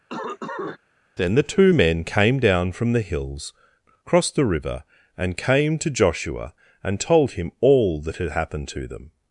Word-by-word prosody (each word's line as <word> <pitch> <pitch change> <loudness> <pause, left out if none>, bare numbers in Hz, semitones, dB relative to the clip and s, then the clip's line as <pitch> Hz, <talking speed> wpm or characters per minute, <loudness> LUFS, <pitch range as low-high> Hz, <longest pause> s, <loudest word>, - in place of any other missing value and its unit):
Then 95 +2 0
the 145 0 +2
two 190 -2 +6
men 80 - +3
came 110 +8 +2
down 90 -6 +2
from 115 +6 -2
the 120 - +2
hills, 70 -7 -8 0.5
crossed 175 0 +2
the 150 - +2
river, 75 - -4 0.3
and 90 0 -4
came 150 - +1
to 165 - -2
Joshua 135 - -1 0.3
and 100 +1 -4
told 160 - +3
him 85 -2 -8
all 110 - +4
that 80 - -8
had - - -4
happened 75 -3 -6
to 70 -3 -9
them. - - -16
100 Hz, 160 wpm, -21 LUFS, -, 0.5 s, two